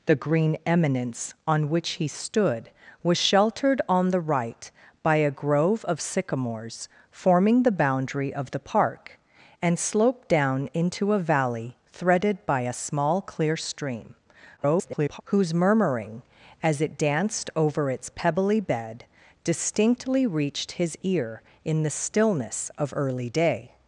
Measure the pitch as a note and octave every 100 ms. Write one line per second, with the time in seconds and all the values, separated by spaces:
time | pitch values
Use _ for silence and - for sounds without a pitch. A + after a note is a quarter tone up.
0 | - D3+ D3 D#3+ D#3 D#3 - E3+ D#3 C3
1 | B2 - - - - D#3 D3 E3+ - -
2 | D#3 - - A3 F#3 A#2 - _ - -
3 | E3+ E3+ - G3 G#3+ - C4+ C4 - G3
4 | F#3 F3+ D#3 C#3 A#2 - - _ - _
5 | D#3+ D#3 D3 C#3 D3 D3 E3 A3 - E3
6 | - F#3+ - C3+ B2 A2 A2+ - - _
7 | _ - F#3 F3+ G#3 B3 B3 F#3+ C#3+ C3+
8 | C3 C#3+ C#3 C#3+ C3 C#3 - A3 C3+ -
9 | - - _ _ - _ F3 E3+ - G#3
10 | A#3 B3+ _ E3 C#3 C3+ C#3 E3+ F3 -
11 | G3+ G#3 D#3+ D3 B2+ A#2 A#2 - _ -
12 | F3 F3+ G#3 G3 - C3+ B2 - - D3
13 | C#3+ F#3 - - D#3 D#3+ - - C#3+ A#2
14 | - - _ - - - C#3+ E3+ - -
15 | D3 - - G3+ F3 E3+ F3+ A3 F3+ B2
16 | G2+ A2+ - _ - - D#3+ D3 D3+ -
17 | D3+ D3 G#3 - - - D3+ D3+ C#3+ B2+
18 | - - E3+ E3 G3 G#3+ F#3+ A#2+ A2+ A#2+
19 | - _ - _ - B3+ - - A3 A#3+
20 | C4 C4 B3+ D#3 C#3+ - - - E3+ -
21 | F#3 F3+ A2+ A2 _ _ - D#3 D#3 -
22 | - G#3 A3 E3 G#2+ - - - C#3+ C#3+
23 | C3+ B2+ A#2+ D3+ E3 A2 A#2+ _